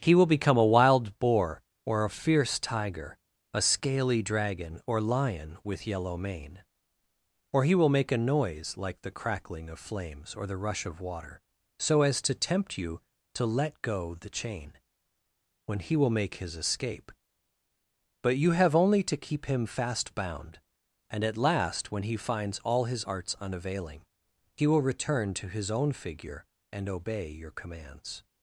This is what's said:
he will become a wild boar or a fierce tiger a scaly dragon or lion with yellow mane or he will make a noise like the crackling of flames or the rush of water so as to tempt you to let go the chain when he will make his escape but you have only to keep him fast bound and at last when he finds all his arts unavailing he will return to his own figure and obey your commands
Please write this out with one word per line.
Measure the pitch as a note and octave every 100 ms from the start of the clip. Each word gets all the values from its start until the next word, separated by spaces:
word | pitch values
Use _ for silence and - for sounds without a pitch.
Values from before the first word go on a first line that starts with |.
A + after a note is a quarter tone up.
he | -
will | F3
become | F3 D3+ D3 B2
a | A2
wild | A#2 C3 C3 G#2+ -
boar | B2 A2+ E2+ D2+ _ _
or | - A2
a | G#2+
fierce | - D#3+ D#3 B2 -
tiger | - A2+ G#2 D#2 D2 - _ _ _
a | -
scaly | - - C#3 C3+ C3 A#2
dragon | G2+ G#2+ G#2 F2+ E2 E2 -
or | A2
lion | G#2+ B2 C#3 E2+ D#2 D#2
with | G#2 G2
yellow | A2 F#2+ F2+ F2
mane | G2 F2 D2 F#2 _ _ _ _ _ _ _ _ _
or | C#3
he | C#3
will | F#3 D#3
make | C#3 C3+
a | A#2+
noise | A#2+ D3 G#2 D#2 - -
like | F#2+ -
the | G2
crackling | - A#2 G2 - E2 D#2+
of | D#2+
flames | - G#2 E2+ D2 D2+
or | - G#2
the | F#2+
rush | G#2 G2+ F2+
of | E2
water | F#2 E2+ D#2 - _ _ _ _
so | - D3+
as | C#3+ C3
to | -
tempt | C3+ - F#3 G3 -
you | E2+ E2 _ _ _
to | -
let | A#2 A#2 D3+ -
go | - G2+ E2+
the | E2+ G2+
chain | - A#2 F#2+ C#2+ - _ _ _ _ _ _ _ _ -
when | G#2
he | -
will | D#3 C3
make | A2 G2
his | - F2+
escape | D#2+ - - B2 - - - _ _ _ _ _ _ _ _ _ _
but | A#2+ C3
you | E3+
have | E3 F3+
only | D#3 F#3+ G#3
to | -
keep | D3 - -
him | - C3 A2
fast | - A#2+ A#2 -
bound | - F#2+ D2+ D#2 - _ _ _ _ _
and | A2
at | A2 A2
last | C#3 E3 E2+ - -
when | G#2
he | G#2 A2+
finds | - A2 G#2 G2
all | A2+ B2
his | A#2+ B2
arts | G#2+ F#2+ - -
unavailing | G2 F2+ F#2 G2 E2 D2+ _ _ _ _ _
he | -
will | D3 D#3
return | C3 B2 - C#3 G2+
to | F#2 F#2+
his | G#2 G2
own | A2+ D3
figure | - F2+ D2+ D#2+ D2 _ _ _
and | G#2 G2
obey | F#2 F2+ A2 D#2+
your | D#2 D#2+
commands | - F2 E2 D2 C#2 - - _ _